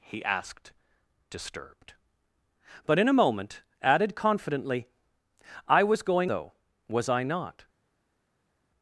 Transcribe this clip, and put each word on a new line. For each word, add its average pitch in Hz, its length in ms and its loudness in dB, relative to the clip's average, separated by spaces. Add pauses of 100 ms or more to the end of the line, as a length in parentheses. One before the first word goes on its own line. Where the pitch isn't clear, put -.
he - 240 -12
asked, - 480 -6 (560)
disturbed; - 640 -14 (920)
but 156 100 4
in 208 100 4
a 277 60 4
moment 123 480 2 (220)
added 170 320 4
confidently, 139 720 -2 (800)
"I 170 160 0
was 208 180 0
going 180 300 -2
though. 92 260 -6 (380)
Was 113 180 -2
I 123 160 0
not?" 147 400 -8 (1200)